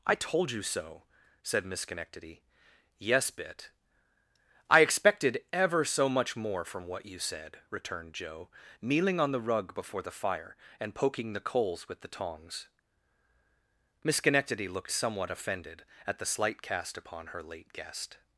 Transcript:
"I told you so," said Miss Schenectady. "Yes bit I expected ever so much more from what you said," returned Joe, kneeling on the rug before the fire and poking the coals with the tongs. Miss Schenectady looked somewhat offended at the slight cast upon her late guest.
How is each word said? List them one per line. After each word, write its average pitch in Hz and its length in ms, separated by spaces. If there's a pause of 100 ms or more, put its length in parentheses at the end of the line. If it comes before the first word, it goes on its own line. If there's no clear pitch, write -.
"I 208 100
told 160 360
you 107 120
so," 80 400 (400)
said 104 220
Miss 92 160
Schenectady. 82 600 (560)
"Yes 120 320
bit - 420 (960)
I 160 120
expected 156 640 (100)
ever 175 300
so 139 240
much 131 300
more 104 280
from 90 220
what 90 180
you 95 140
said," 78 500
returned 85 440
Joe, 80 360 (320)
kneeling 170 380
on 143 120
the 127 100
rug 110 340
before 95 280
the 90 80
fire 85 440 (240)
and 107 160
poking 123 380
the 101 80
coals 98 480
with - 120
the - 140
tongs. 82 540 (1300)
Miss 151 140
Schenectady 135 520
looked 90 220
somewhat 98 400
offended 85 540 (220)
at 101 120
the 107 60
slight 107 360
cast - 360
upon 82 320
her 87 140
late 82 300
guest. - 460 (180)